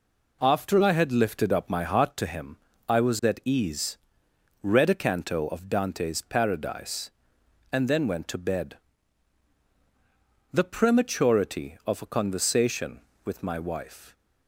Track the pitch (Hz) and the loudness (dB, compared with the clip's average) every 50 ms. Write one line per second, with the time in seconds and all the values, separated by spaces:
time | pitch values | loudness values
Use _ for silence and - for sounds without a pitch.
0 | _ _ _ _ _ _ _ _ 139 131 147 151 - - 196 196 196 202 170 160 | _ _ _ _ _ _ _ _ 2 2 2 2 0 2 2 4 4 4 4 2
1 | 170 143 123 120 113 107 - - 110 95 98 87 - - 92 87 85 82 92 113 | 2 2 4 2 2 2 2 -2 0 2 2 0 0 -2 -4 -4 -2 0 2 2
2 | 143 - _ - - 82 80 82 71 67 80 _ _ _ _ _ _ - 117 117 | 2 2 _ -6 -6 -6 -6 -10 -10 -12 -16 _ _ _ _ _ _ 0 2 2
3 | 120 123 117 107 - 110 101 - _ 131 135 135 110 82 73 - - - - _ | 2 2 0 0 0 0 -2 0 _ -2 0 0 0 -2 -4 -6 -8 -8 -8 _
4 | _ _ _ _ _ _ _ _ _ _ _ _ - 98 104 123 151 165 196 _ | _ _ _ _ _ _ _ _ _ _ _ _ -2 4 4 6 6 4 2 _
5 | - 120 95 87 80 - 87 82 76 - - 87 92 98 110 101 98 95 90 - | 0 -2 -2 -2 -4 -2 -2 -2 -2 -4 -6 -10 -6 -2 -2 0 0 -2 -4 -4
6 | 87 80 80 - - _ - 120 117 107 95 80 76 65 - - - - - - | -4 -4 -4 -8 -10 _ 0 0 0 0 -2 -4 -4 -8 -8 -10 -12 -10 -10 -10
7 | - - _ _ _ _ _ _ _ _ _ _ _ _ - 131 131 120 143 160 | -12 -14 _ _ _ _ _ _ _ _ _ _ _ _ -2 -2 0 2 0 0
8 | 156 110 90 82 78 - - 92 87 95 95 90 80 71 - _ _ _ _ _ | 0 0 -2 -4 -6 -8 -10 -6 -4 -2 -2 -2 -4 -6 -12 _ _ _ _ _
9 | _ _ _ _ _ _ _ _ _ _ _ _ _ _ _ _ _ _ _ _ | _ _ _ _ _ _ _ _ _ _ _ _ _ _ _ _ _ _ _ _
10 | _ _ _ _ _ _ _ _ _ _ - 156 180 - - - 226 233 233 240 | _ _ _ _ _ _ _ _ _ _ -2 -2 -2 -2 0 2 4 4 4 4
11 | 247 - - - 147 123 113 104 90 - - 85 71 69 80 - _ - 104 - | 2 0 0 2 4 4 6 4 2 0 -4 -10 -10 -10 -14 -8 _ -4 -4 -4
12 | 107 _ - 120 104 98 92 90 - - - 120 120 120 - - - 71 62 62 | -6 _ -4 -2 -2 -2 -2 -2 -2 0 2 2 2 2 0 -4 -8 -10 -10 -16
13 | _ _ _ _ _ 98 92 - 101 90 85 82 82 87 82 78 65 - - - | _ _ _ _ _ -8 -8 -6 -6 -6 -6 -6 -6 -6 -6 -8 -10 -12 -18 -20
14 | - - _ _ _ _ _ _ _ | -20 -20 _ _ _ _ _ _ _